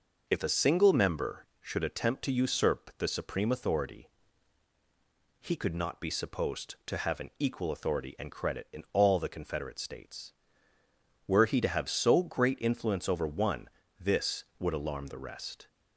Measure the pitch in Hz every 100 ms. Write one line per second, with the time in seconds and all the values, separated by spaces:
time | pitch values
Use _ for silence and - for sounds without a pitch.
0 | _ _ _ 95 - - 135 175 202 151
1 | 95 80 62 - - _ - - 78 -
2 | 117 131 - 127 127 - 98 76 - _
3 | 82 - - 95 107 127 101 78 69 53
4 | - _ _ _ _ _ _ _ _ _
5 | _ _ _ _ - 170 104 85 85 -
6 | 82 - 85 - 80 67 - - - 90
7 | 85 80 69 _ 139 - 85 73 82 73
8 | 67 - 73 - 82 64 - - - 101
9 | 101 92 78 - 76 76 67 - - 62
10 | - - - _ _ _ _ _ _ _
11 | _ _ - 98 110 131 101 82 71 -
12 | 120 147 170 - 123 - 117 117 113 95
13 | - 87 78 78 104 65 52 _ _ _
14 | 87 92 - - - _ 87 78 76 71
15 | 69 65 65 - - - - _ _